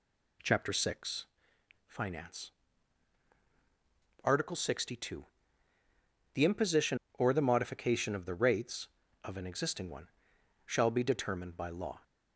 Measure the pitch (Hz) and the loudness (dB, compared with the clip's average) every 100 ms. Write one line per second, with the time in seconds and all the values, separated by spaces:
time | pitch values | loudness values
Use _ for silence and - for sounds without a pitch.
0 | _ _ _ _ - 107 - 98 - - | _ _ _ _ 0 2 2 -2 -2 -4
1 | - - - _ _ _ _ _ _ - | -10 -10 -12 _ _ _ _ _ _ -6
2 | 104 85 85 - - _ _ _ _ _ | -6 -6 -10 -14 -16 _ _ _ _ _
3 | _ _ _ _ _ _ _ _ _ _ | _ _ _ _ _ _ _ _ _ _
4 | _ _ 123 143 - 175 - 120 - 92 | _ _ 2 2 2 -4 -2 -2 -4 -8
5 | - 80 - _ _ _ _ _ _ _ | -8 -10 -12 _ _ _ _ _ _ _
6 | _ _ _ - 156 208 202 160 - 127 | _ _ _ 2 4 4 2 4 2 -2
7 | _ - 123 135 135 120 - - 123 117 | _ 2 4 6 4 4 2 -2 0 0
8 | - 101 90 90 127 101 120 - - _ | 0 -4 -4 2 4 4 -2 -10 -12 _
9 | _ _ - 95 92 87 165 - 90 71 | _ _ -10 -8 -8 -6 -6 -6 -8 -10
10 | 80 _ _ _ _ _ - - 117 117 | -16 _ _ _ _ _ -6 2 2 2
11 | 123 120 - 90 90 87 87 85 85 - | 0 -2 -2 -4 -6 -8 -8 -6 -8 -8
12 | _ _ _ | _ _ _